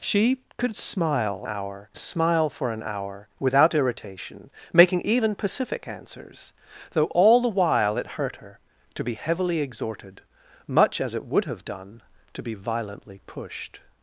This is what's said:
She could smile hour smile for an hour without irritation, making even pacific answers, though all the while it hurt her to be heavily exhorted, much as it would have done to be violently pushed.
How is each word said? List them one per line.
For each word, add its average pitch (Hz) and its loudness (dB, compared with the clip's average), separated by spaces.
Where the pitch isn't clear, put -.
She 226 2
could 240 -2
smile 120 0
hour 101 -6
smile 165 2
for 127 -2
an 110 -6
hour 98 -8
without 139 6
irritation, 117 -4
making 175 6
even 220 2
pacific - -4
answers, - -14
though 156 4
all 220 6
the 233 0
while 123 4
it - -6
hurt 135 -4
her 104 -18
to 131 -4
be 117 -2
heavily 170 -2
exhorted, 110 -6
much 147 4
as 123 -2
it 117 -4
would 151 2
have 123 -6
done 101 -10
to 120 -8
be 113 -4
violently 101 -6
pushed. - -12